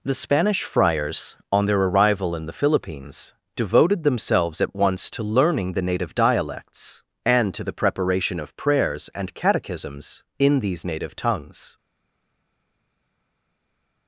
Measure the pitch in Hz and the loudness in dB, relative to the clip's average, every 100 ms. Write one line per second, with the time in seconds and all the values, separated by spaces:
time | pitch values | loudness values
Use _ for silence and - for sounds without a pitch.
0 | 135 131 - 143 202 202 - 131 92 78 | -4 -4 0 2 2 -2 -2 2 4 2
1 | 76 78 - - _ 101 101 101 95 95 | -2 -6 -10 -16 _ 2 2 2 4 4
2 | 107 98 90 82 78 - 147 151 - 73 | 4 2 -2 -2 -6 -2 2 2 -2 -12
3 | 69 - - _ _ - 104 117 170 190 | -8 -6 -8 _ _ -6 2 4 4 2
4 | 151 123 - 107 85 80 95 98 98 92 | 0 0 2 2 2 0 -2 2 0 2
5 | - - 107 113 160 147 92 90 90 90 | -4 -4 0 2 2 2 -2 -2 -2 -2
6 | 87 - 117 113 73 - _ - - - | -2 0 2 2 -2 -8 _ -8 -8 -8
7 | _ _ 117 123 107 - - - 104 - | _ _ 0 2 0 -2 -8 -2 -2 0
8 | 92 92 - 87 76 - 143 147 85 73 | 0 0 -2 -6 -8 -4 0 2 0 -2
9 | - - 95 - 185 202 - 85 76 71 | -6 -6 -8 -2 0 0 -2 -6 -6 -8
10 | - - _ _ 139 143 104 85 90 78 | -10 -10 _ _ 2 2 0 -2 -4 -4
11 | 78 - 120 95 76 - - - _ _ | -6 -4 -2 -2 -6 -10 -10 -12 _ _
12 | _ _ _ _ _ _ _ _ _ _ | _ _ _ _ _ _ _ _ _ _
13 | _ _ _ _ _ _ _ _ _ _ | _ _ _ _ _ _ _ _ _ _